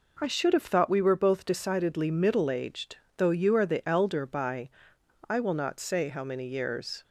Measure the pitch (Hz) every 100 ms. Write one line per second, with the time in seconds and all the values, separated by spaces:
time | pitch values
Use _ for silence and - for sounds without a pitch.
0 | _ - 285 - 349 349 - 185 170 196
1 | 190 185 196 190 - 180 196 190 175 160
2 | 156 160 190 226 143 127 127 - - -
3 | _ - 180 170 190 226 190 143 - 170
4 | 196 165 135 147 127 127 123 _ - _
5 | _ _ - 226 220 156 139 - - 180
6 | 143 135 135 131 127 131 127 123 - -
7 | _